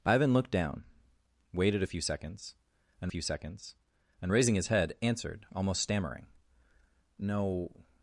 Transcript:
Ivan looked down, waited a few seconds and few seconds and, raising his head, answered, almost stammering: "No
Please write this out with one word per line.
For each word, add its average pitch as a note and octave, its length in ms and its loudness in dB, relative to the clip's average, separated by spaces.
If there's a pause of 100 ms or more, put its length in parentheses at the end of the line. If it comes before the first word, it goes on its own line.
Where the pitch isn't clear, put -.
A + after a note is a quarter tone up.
Ivan B2+ 280 4
looked B2+ 180 2
down, F2 340 0 (680)
waited F#2+ 300 2
a F#2 40 2
few F2 140 -6
seconds - 540 -8 (480)
and F2+ 100 -4
few F2+ 140 -4
seconds - 540 -8 (480)
and, F2+ 100 0
raising A#2+ 240 6
his F2+ 120 0
head, F#2 260 2 (100)
answered, A#2 500 -4
almost F#2+ 280 0
stammering: F#2 460 -2 (880)
"No G2+ 720 -2 (160)